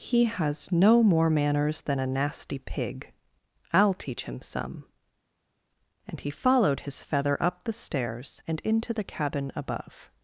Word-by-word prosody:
'He 240 -1 +3
has 160 -8 -1
no 210 +7 +6
more 165 -6 +5
manners 150 0 +1
than 140 -2 -2
a 130 - -1
nasty 140 +1 -2
pig. 135 - -7 0.6
I'll 195 +3 +5
teach 135 -9 -7
him - - -9
some,' - - -2 1.2
and - - -9
he 145 - -4
followed 230 - +3
his 140 - -4
feather 140 -1 0
up 180 +4 -1
the 225 - -2
stairs 125 - -2
and 160 -1 -3
into 225 +1 0
the 220 -2 -3
cabin 145 -5 -4
above. - - -7
155 Hz, 150 wpm, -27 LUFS, 140-205 Hz, 1.2 s, no